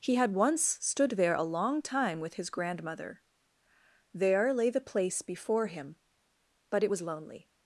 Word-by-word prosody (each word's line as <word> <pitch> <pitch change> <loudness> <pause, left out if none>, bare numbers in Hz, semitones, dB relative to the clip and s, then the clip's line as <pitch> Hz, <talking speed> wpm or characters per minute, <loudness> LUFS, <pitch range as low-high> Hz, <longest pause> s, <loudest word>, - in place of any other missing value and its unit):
He 255 - +1
had 245 -5 +3
once 300 +11 +3
stood 280 -2 +2
there 175 -6 +3
a 160 - 0
long 175 - -1
time 260 - -1
with 165 +1 -8
his 180 -2 -6
grandmother. 175 -2 -7 0.9
There 195 +7 +3
lay 235 -1 +2
the 270 - 0
place 190 -8 -1
before 220 +5 -2
him, 155 -2 -13 0.7
but 205 0 +1
it 210 - +3
was 200 -2 -2
lonely. 160 -2 -10
195 Hz, 165 wpm, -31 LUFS, 170-245 Hz, 0.9 s, had